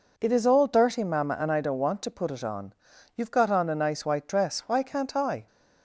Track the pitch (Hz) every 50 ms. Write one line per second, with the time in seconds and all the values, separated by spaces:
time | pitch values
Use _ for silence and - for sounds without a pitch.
0 | _ _ _ _ - 220 240 240 214 247 254 277 285 277 - 226 233 247 240 247
1 | 208 180 160 151 147 143 139 - 156 156 156 151 139 147 135 131 135 147 196 208
2 | - - - - 180 156 139 120 127 110 107 101 98 98 _ _ _ _ - -
3 | - _ _ - 233 - - 254 226 202 208 185 170 165 156 151 151 151 151 -
4 | - 151 147 147 - - - 196 196 151 - - - - 226 262 262 - - 277
5 | 269 269 - 269 285 262 170 113 107 _ _ _ _ _ _ _